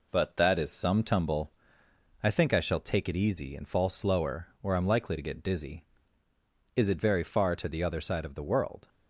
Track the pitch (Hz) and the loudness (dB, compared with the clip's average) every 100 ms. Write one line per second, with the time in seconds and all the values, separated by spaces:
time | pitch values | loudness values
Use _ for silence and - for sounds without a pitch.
0 | _ 92 78 - 90 87 80 - 90 104 | _ 0 0 4 4 4 0 0 2 2
1 | 110 98 80 78 78 _ _ _ _ _ | 2 0 2 -2 -4 _ _ _ _ _
2 | _ _ 107 - 160 95 - 82 - 104 | _ _ 0 2 4 2 2 -2 0 -2
3 | 92 85 104 85 67 71 - 92 92 - | 0 0 0 -2 -6 -10 -4 0 0 0
4 | 98 92 76 71 - _ 98 90 92 113 | 0 0 0 -6 -12 _ -2 0 2 0
5 | - 78 73 - 92 90 71 80 _ _ | 0 -6 -4 -6 -4 -4 -4 -12 _ _
6 | _ _ _ _ _ _ _ - 101 87 | _ _ _ _ _ _ _ 0 0 2
7 | 107 92 82 110 95 87 - 80 87 82 | 2 0 0 0 0 0 -4 -2 -2 -2
8 | - 87 76 71 73 127 - - - _ | -4 -4 -6 -10 -2 -2 -2 -8 -20 _